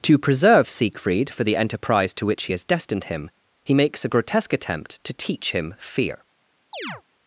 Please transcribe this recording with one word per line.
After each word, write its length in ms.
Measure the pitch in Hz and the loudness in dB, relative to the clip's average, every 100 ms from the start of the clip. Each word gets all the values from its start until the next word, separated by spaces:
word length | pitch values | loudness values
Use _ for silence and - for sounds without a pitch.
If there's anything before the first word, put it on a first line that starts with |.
To 140 | - 147 | 6 4
preserve 500 | 147 131 190 208 123 | 4 4 6 6 4
Siegfried 640 | - 110 - 101 92 139 | 0 -2 0 0 0 0
for 120 | - | -2
the 120 | 107 | 0
enterprise 600 | 104 110 107 - 104 95 | 0 -2 -2 0 2 2
to 100 | - | -2
which 200 | 104 107 | -2 -2
he 80 | - | -4
has 120 | 90 | -6
destined 420 | - 170 - 101 | -2 -2 0 -4
him 260 | - 80 76 _ _ _ | -4 -8 -8 _ _ _
he 100 | - | 2
makes 280 | 139 147 - | 4 4 0
a 60 | 120 | 0
grotesque 440 | 120 - 214 - | 0 2 -2 0
attempt 500 | 90 - 80 - - | -4 -4 -8 -8 -12
to 80 | - | -12
teach 380 | - - 180 - | -8 -6 -4 -2
him 240 | 95 80 - | -2 -4 -10
fear. 460 | - - 98 - _ _ _ _ _ 659 311 - _ _ | -6 -2 -2 -6 _ _ _ _ _ -12 -10 -12 _ _